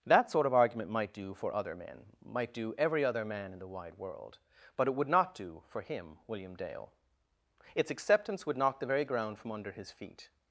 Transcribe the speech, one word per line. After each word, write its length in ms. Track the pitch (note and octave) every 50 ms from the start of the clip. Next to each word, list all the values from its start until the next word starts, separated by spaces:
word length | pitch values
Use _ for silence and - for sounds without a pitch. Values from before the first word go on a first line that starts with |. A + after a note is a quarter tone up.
| _
That 260 | B2 D#3 G#3+ B3 -
sort 140 | - D#3+ C#3+
of 80 | C#3 B2+
argument 360 | B2 A#2+ A#2 - A#2 F#2+ F2
might 240 | G#2+ A2+ G#2+ G2 -
do 200 | G#2 G2 F#2+ G2
for 200 | - - G#2
other 240 | - G#2 G2 F2+ E2
men 300 | F2+ E2+ - C2 - - G2+ - _ -
might 300 | - A2 B2 A#2+ A#2 -
do 200 | A#2 A2+ A2 -
every 260 | - D3+ D#3+ D#3+ D3+ C#3+
other 220 | B2+ A#2 A#2 A2
man 260 | G#2+ G#2+ G2+ G2+ F#2+
in 80 | F#2+ F#2
the 80 | F#2+
wide 300 | F#2 F#2+ F#2 F2 E2+ F#2+
world 400 | G2+ G2 F#2+ - - - A1 - _ _ _ _ - - - _ -
but 80 | C3
it 60 | C3+ C3
would 160 | C3+ D3 C3
not 240 | D#3+ F#3 F3+ F3+ -
do 280 | - G2+ F2 E2 D#2+ -
for 140 | - - A2+
him, 340 | - - D3+ G#2+ F2 D#2 D#2 - _
William 300 | - A2 G2+ F#2+ F#2 F#2
Dale. 380 | E2+ F#2+ E2 C2+ - G#1+ - _ _ _ _ _ _ _ _ _ _ _ _ _ _ - - -
Its 140 | - D3+ -
acceptance 560 | C#3+ - - - G#3 G#3 G#3 - G3+ F3+ -
would 120 | D3+ C3+
knock 220 | B2+ C3+ C3+ C3 -
the 80 | C#3+
very 180 | B2 C3+ C#3+ D3
ground 320 | C3 C3 A#2 A2 G#2+ G#2
from 140 | - - A#2
under 220 | A2 G#2 G2 G2+
his 180 | G2 A2 G2 -
feet. 400 | - _ G2+ F2+ - - - - _ _ _ _